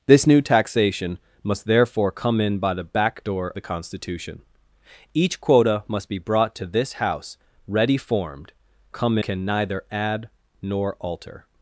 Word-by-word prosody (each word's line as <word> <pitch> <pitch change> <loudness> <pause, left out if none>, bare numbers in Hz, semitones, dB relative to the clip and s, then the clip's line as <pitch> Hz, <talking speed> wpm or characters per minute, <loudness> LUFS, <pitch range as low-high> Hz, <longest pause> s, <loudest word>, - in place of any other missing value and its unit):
This 140 +1 +9
new 145 -1 +9
taxation 100 -7 +2 0.2
must 100 0 -3
therefore 110 -3 +3
come 115 0 0
in 100 -2 0
by 95 0 0
the 90 0 -6
back 105 +7 -1
door 95 -3 -4
the - - -8
Constitution. 85 0 -9 0.7
Each 175 +3 +1
quota 110 -4 +5
must 105 -1 -5
be 100 - -5
brought 110 +4 +1
to 95 - -7
this 115 +8 -1
House - - -4 0.3
ready 110 +7 +3
formed; 85 - -4 0.4
come 115 -2 0
can 100 -3 -3
neither 105 -1 -2
add 110 +2 -3 0.3
nor 100 0 -3
alter. 85 -2 -10
105 Hz, 150 wpm, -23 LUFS, 95-115 Hz, 0.7 s, This